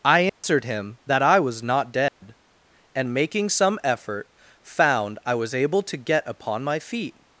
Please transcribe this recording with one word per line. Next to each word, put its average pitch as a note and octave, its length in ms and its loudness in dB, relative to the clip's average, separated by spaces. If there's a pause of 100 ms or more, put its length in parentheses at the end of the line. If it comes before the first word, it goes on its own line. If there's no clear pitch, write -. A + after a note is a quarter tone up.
I D#3 180 6
answered F3 440 0
him G#2+ 400 -8
that C3+ 160 2
I E3 180 6
was A#2+ 220 -2
not A#2+ 320 -2
dead, B2+ 400 -4 (640)
and B2+ 180 -4
making D#3+ 360 0
some G3+ 340 2
effort, G#2+ 480 -4 (320)
found A2+ 640 2
I B2 100 0
was A2+ 180 -4
able D3 300 0
to F3 140 -8
get D3+ 280 0
upon A2+ 380 -6
my D3 160 -2
feet. A3 420 -8 (200)